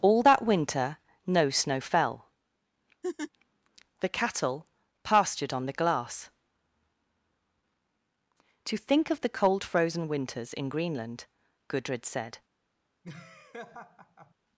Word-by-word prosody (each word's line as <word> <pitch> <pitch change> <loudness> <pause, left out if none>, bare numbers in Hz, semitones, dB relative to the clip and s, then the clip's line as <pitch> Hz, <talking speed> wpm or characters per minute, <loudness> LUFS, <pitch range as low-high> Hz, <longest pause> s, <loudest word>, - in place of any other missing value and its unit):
All 215 +5 +6
that 275 -3 +8
winter 150 - +1 0.3
no 170 -5 +4
snow 135 0 +2
fell. - - 0 1.7
The 185 - 0
cattle 160 - -2 0.4
pastured 195 -10 +3
on 130 0 -3
the 135 - -5
glass. 165 -8 -1 2.3
"To 215 - -2
think 280 +9 +2
of 310 - -1
the 245 - 0
cold, 195 -2 +2
frozen 170 -2 0
winters 130 -5 -5
in 140 -2 -5
Greenland!" 135 -7 -5 0.4
Gudrid - - -4
said. - - -6
165 Hz, 95 wpm, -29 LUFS, 135-205 Hz, 2.3 s, that